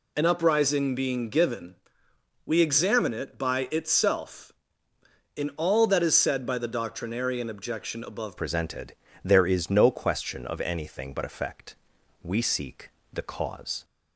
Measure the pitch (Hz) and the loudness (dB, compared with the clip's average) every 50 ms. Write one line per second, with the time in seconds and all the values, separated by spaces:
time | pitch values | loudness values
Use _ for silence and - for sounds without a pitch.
0 | _ _ _ 151 156 170 175 170 165 165 151 151 147 - 147 143 139 135 131 123 | _ _ _ 2 2 2 2 4 4 4 6 6 2 2 2 0 0 0 -2 -2
1 | 135 131 127 123 120 110 107 151 175 143 120 98 87 90 - _ _ _ _ _ | -2 -2 -2 -2 -4 0 2 2 2 2 0 -8 -10 -14 -18 _ _ _ _ _
2 | _ _ _ _ _ _ _ _ _ - 160 170 170 151 135 104 170 196 233 247 | _ _ _ _ _ _ _ _ _ 0 2 2 4 4 2 0 2 2 2 2
3 | 180 139 113 113 139 - - 107 135 127 127 131 131 127 156 160 160 - - - | 2 0 -2 -4 -8 -10 -8 -4 -2 -2 0 -2 -4 -2 -4 -4 -2 0 0 2
4 | - 202 139 90 80 - - - - - _ _ _ _ _ _ _ _ _ _ | 2 0 0 -2 -6 -12 -16 -20 -20 -20 _ _ _ _ _ _ _ _ _ _
5 | _ _ _ _ _ _ _ 147 143 147 - - 160 180 208 226 226 196 196 175 | _ _ _ _ _ _ _ -6 -6 -6 -4 -2 0 2 4 4 4 4 4 2
6 | 170 165 - - - 160 139 131 127 117 127 120 120 113 110 117 113 110 110 - | 4 4 4 4 4 2 0 0 -2 -2 -2 -2 -2 -2 -2 -4 -4 -4 -6 -8
7 | 123 113 117 120 127 127 127 123 117 113 107 101 - 120 117 107 - - - 117 | -8 -6 -4 -4 -2 -2 -2 -2 -4 -6 -8 -8 -6 -6 -6 -6 -6 -8 -10 -8
8 | 113 117 107 113 110 104 - - 85 73 80 82 82 80 - - 65 64 - _ | -10 -10 -8 -8 -8 -8 -4 -6 -4 -2 0 -2 -2 -2 -6 -10 -10 -12 -16 _
9 | _ _ - - - 90 98 95 90 90 92 90 87 - 98 101 113 127 - - | _ _ -20 -10 2 6 6 6 8 6 2 0 2 2 6 6 6 6 4 2
10 | - 98 82 - - - - - 62 - - 78 - - 87 85 76 - - - | -2 -2 -2 -2 -6 -8 -8 -8 -6 -6 -6 -4 -4 -4 -2 -4 -6 -8 -10 -10
11 | 69 69 69 - - 76 - - - 67 - - - - - _ _ _ _ _ | -10 -6 -6 -6 -6 -6 -6 -6 -6 -6 -6 -12 -18 -20 -20 _ _ _ _ _
12 | _ _ _ _ - 85 92 113 117 - - - 73 65 - - - - _ _ | _ _ _ _ -6 -2 0 0 0 0 -2 -4 -4 -8 -10 -16 -20 -20 _ _
13 | _ _ - - - - - - 76 67 - - - - - - - _ _ _ | _ _ -8 -8 -8 -8 -6 -4 -4 -4 -4 -10 -10 -10 -10 -10 -12 _ _ _
14 | _ _ _ | _ _ _